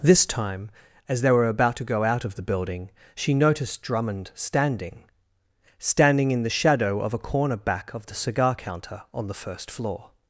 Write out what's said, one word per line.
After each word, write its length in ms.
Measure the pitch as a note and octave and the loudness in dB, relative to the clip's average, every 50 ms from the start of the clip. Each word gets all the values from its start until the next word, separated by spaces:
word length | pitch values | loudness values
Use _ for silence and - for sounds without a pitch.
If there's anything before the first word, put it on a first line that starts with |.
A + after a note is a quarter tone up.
| C#3+ | 8
This 220 | D3+ F3+ E3+ - | 8 6 6 6
time, 460 | - - B2 A2 G2 F#2+ F#2+ G2+ A2 _ - - _ _ _ _ | 2 0 -4 -4 -4 -6 -8 -10 -12 _ -20 -20 _ _ _ _
as 140 | - C3 A#2+ | -4 -2 2
they 80 | B2 C3+ | 4 4
were 180 | B2+ A#2+ A#2 | 6 6 4
about 300 | A#2 A2 A2+ B2 A#2+ A#2+ | 2 2 2 2 2 2
to 80 | - B2 | -2 -4
go 200 | A2+ A#2+ G#2+ A2 | -2 -2 0 2
out 180 | A2 A#2+ B2 - | 0 0 0 -4
of 120 | G#2+ G2 | -6 -8
the 80 | - F#2 | -8 -4
building, 480 | - G2 F#2 F#2 F2 F2+ F2+ F#2 G2 _ _ - - _ | -4 -2 -2 -2 -4 -6 -8 -10 -12 _ _ -20 -20 _
she 180 | - - - C#3 | -6 -2 0 2
noticed 480 | C3+ D3 D3+ D3+ - C3+ - - - - | 4 4 4 4 2 -2 -6 -8 -10 -6
Drummond 480 | - B2 A2+ A#2 A2 G2+ G2 F#2 - _ | -4 -2 -2 -2 -2 -4 -6 -8 -12 _
standing 720 | - - - - C#3+ C#3+ D3 B2+ F#2 F2+ E2+ - - - _ _ _ _ _ _ _ _ _ _ _ _ _ _ _ | -8 -8 -2 0 0 2 2 -2 -4 -6 -10 -12 -16 -20 _ _ _ _ _ _ _ _ _ _ _ _ _ _ _
standing 520 | - - - - D3+ C#3+ C#3+ C#3 C#3 C3+ C3 | -6 -2 4 6 6 6 6 4 2 2 2
in 100 | A#2+ A2+ | 0 0
the 60 | |
shadow 540 | A#2 - - - D#3+ D3 A#2+ A2 G2+ G2+ G#2 | -2 -2 2 4 4 4 4 2 0 0 0
of 120 | G#2 A2 A#2+ | -2 -2 -4
a 60 | A2 | -6
corner 380 | - - - C#3 C#3+ C#3+ A#2+ | -6 -2 -2 0 0 0 -2
back 360 | G#2 - G#2 F#2 F2+ - - - | -2 -2 -2 -2 -2 -6 -10 -12
of 140 | A#2 G#2 | -12 -12
the 80 | - G2+ | -10 -10
cigar 400 | - - B2+ A2 C3+ B2+ B2+ B2 | -6 -6 -4 0 2 2 2 0
counter 500 | - - G#2 F2+ E2+ - - F#2+ F#2+ - _ - | -2 -8 -10 -10 -10 -12 -14 -14 -16 -16 _ -8
on 140 | A#2 G#2+ | -6 -6
the 60 | G2 G2+ | -6 -8
first 360 | - - G#2 F#2 - - - | -8 -8 -10 -10 -10 -12 -12
floor. 420 | - - A2+ G#2+ F2+ E2+ - - _ _ _ | -10 -6 -4 -4 -6 -6 -10 -18 _ _ _